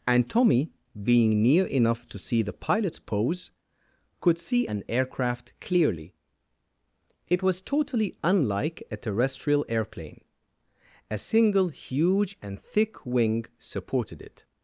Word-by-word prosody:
And 125 -1 +3
Tommy, 170 - +3 0.3
being 110 -1 +4
near 155 +11 +5
enough 120 -2 +1
to 105 - -9
see 115 +4 0
the 105 - -5
pilot's 205 -6 -1
pose, 120 - -2 0.7
could 170 -2 +3
see 245 +9 0
an 105 -2 -4
aircraft 125 0 -2
clearly. 95 - 0 1.1
It 180 +2 +1
was 185 -1 +1
totally 265 -5 -1
unlike 155 - +1
a 105 - -4
terrestrial 130 +7 0
airplane. 110 -9 -4 0.9
A 110 - -2
single 205 - +3
huge 180 +7 0
and 100 -1 -9
thick 215 -5 -1
wing 115 -2 +1
supported - - -4
it. - - -17
130 Hz, 125 wpm, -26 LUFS, 115-185 Hz, 1.1 s, near